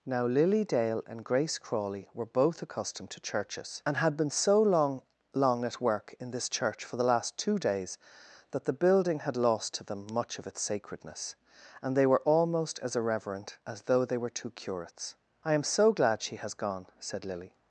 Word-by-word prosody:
Now 125 -2 0
Lily 160 - +4
Dale 115 - 0
and 115 -1 -12
Grace 135 +7 +1
Crawley 100 -2 -4
were 115 - -5
both 130 +9 +2
accustomed - - -7
to - - -11
churches, - - -5
and 150 -1 0
had 155 0 +3
been 155 -3 0
so 200 +8 +5
long 150 -11 +4 0.3
long 130 -3 +3
at 120 - -4
work 105 -4 -1
in 125 -1 -10
this 125 -1 -2
church - - -1
for - - -9
the 125 - +2
last 120 -2 +2
two 210 -1 +1
days, 100 - -2 0.5
that - - -5
the - - 0
building 180 +2 +4
had 140 -3 -4
lost 115 -3 +2
to - - -5
them 100 -1 -9
much 120 +1 -3
of - - -11
its - - -10
sacredness, - - -5 0.5
and 130 0 -2
they 135 -1 +6
were 130 0 +5
almost 165 +1 +3
as 125 -1 -5
irreverent 110 -4 -3
as 110 -3 -10
though 125 +2 +4
they 125 0 -1
were 120 0 -4
two 120 - -6
curates. 90 -5 -8 0.3
"I 155 - +2
am 150 -1 +3
so 210 +9 +6
glad 110 - +3
she - - -4
has - - -7
gone," 95 -3 -5
said - - -7
Lily. 95 -1 -9
125 Hz, 200 wpm, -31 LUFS, 110-150 Hz, 0.5 s, they